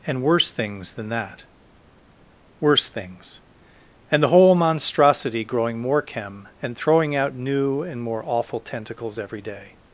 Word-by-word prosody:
"And 130 -4 -4
worse 170 +4 +4
things 100 -5 -5
than 110 -1 -10
that 115 -4 -6 1.2
worse 150 -3 +4
things! 90 -5 -9 0.7
And 150 -1 +3
the 145 - +4
whole 185 +2 +8
monstrosity 145 -7 +3
growing 115 0 -3
more 135 +5 0
chem 100 -6 -11
and 120 - -7
throwing 155 +1 +2
out 140 0 -1
new 140 +2 -2
and 165 -9 -9
more 115 -2 -6
awful 120 -1 -3
tentacles 115 0 -10
every 105 0 -9
day." 100 0 -14
120 Hz, 145 wpm, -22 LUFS, 110-145 Hz, 1.2 s, whole